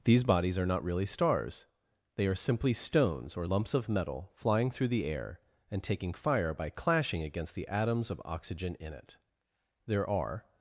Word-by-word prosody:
These 120 Hz, +1 st, +8 dB
bodies 90 Hz, -5 st, +3 dB
are 90 Hz, -, +1 dB
not 90 Hz, -1 st, +1 dB
really 90 Hz, +2 st, -1 dB
stars; 100 Hz, -, +1 dB, 0.5 s
they 100 Hz, -, +1 dB
are 95 Hz, -, +2 dB
simply 120 Hz, +6 st, +2 dB
stones 110 Hz, -, +1 dB
or 85 Hz, -, -3 dB
lumps 100 Hz, +9 st, 0 dB
of 120 Hz, -5 st, +1 dB
metal 95 Hz, -1 st, -2 dB
flying 115 Hz, +3 st, +2 dB
through 130 Hz, +1 st, 0 dB
the 120 Hz, -3 st, +1 dB
air, 75 Hz, -1 st, -5 dB, 0.3 s
and 100 Hz, -2 st, -4 dB
taking 95 Hz, -3 st, -2 dB
fire 80 Hz, -2 st, +1 dB
by 75 Hz, 0 st, -5 dB
clashing 155 Hz, -, +1 dB
against 80 Hz, +1 st, -6 dB
the -, -, -6 dB
atoms 115 Hz, +4 st, 0 dB
of -, -, -6 dB
oxygen 85 Hz, +2 st, -6 dB
in 80 Hz, -1 st, -10 dB
it. 70 Hz, -, -17 dB, 0.7 s
There 100 Hz, -2 st, +1 dB
are 100 Hz, -2 st, -2 dB
95 Hz, 180 wpm, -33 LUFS, 85-115 Hz, 0.7 s, These